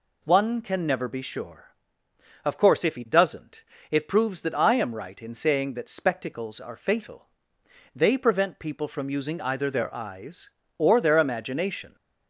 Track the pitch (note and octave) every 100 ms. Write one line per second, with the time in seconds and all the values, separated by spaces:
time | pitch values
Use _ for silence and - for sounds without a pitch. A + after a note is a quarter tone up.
0 | _ _ D#3 F#3 A3 A#3 A3 F#3+ D#3+ B2+
1 | B2 C3 C3 C3+ F2+ D#2+ - _ _ _
2 | _ _ _ - D3 - G3+ D#3 E3 B2+
3 | A2+ D#3+ F3+ - - - _ - _ D#3
4 | D3+ G#3 A3+ F#3 E3 C#3+ E3+ C4 C#3+ A2
5 | F#2 G2 A2+ A#2 D#3 C#3 C#3 A#2+ A2+ -
6 | F#3 F3 E3 - A2+ - - A#2 - A3+
7 | - D#2 _ _ _ _ _ - _ B2
8 | E3+ C4 B3 F#3 F#3+ - D#3 C#3 D3 -
9 | C#3 C#3 C3+ E3 C3 C3 C#3 C3 F#2 B2+
10 | G#2+ F#2+ A#2+ - - _ _ _ D#3+ A#3+
11 | E3 D#3+ D3 A#2 A2+ C3+ G3 - - _
12 | _ _